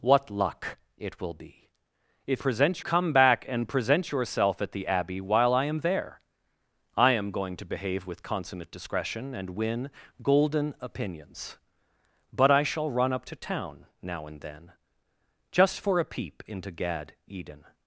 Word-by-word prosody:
What 140 -1 +5
luck 100 -1 -3 0.2
it - - -9
will - - -5
be - - -20 0.6
if 135 -2 -2
present 140 +6 +2
come 175 -2 +1
back 130 -4 +7
and 120 -3 -2
present 140 +7 +2
yourself 100 -7 +1
at 100 - -3
the 95 -1 -6
Abbey 95 0 -1
while 110 +6 +4
I 130 +2 +3
am 155 +1 -2
there! 180 +4 -2 0.7
I 130 - +7
am 100 -5 0
going 95 -1 -4
to - - -10
behave 95 +1 -4
with 90 - -9
consummate - - -6
discretion 130 +4 -5
and 95 -3 -8
win 115 +5 -2 0.3
golden 145 +1 +3
opinions, 90 - -8 0.8
But 135 +2 +6
I 140 +1 +6
shall 155 0 -1
run 125 +1 +2
up 130 - -3
to - - -9
town - - -7
now 85 -4 -7
and 75 0 -13
then, 75 +4 -13 0.8
just 185 +1 +5
for 195 -4 +2
a 165 - +2
peep - - -8
into 100 -2 -8
Gad 85 -3 -5
Eden. 85 -6 -12
120 Hz, 160 wpm, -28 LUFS, 95-140 Hz, 0.8 s, back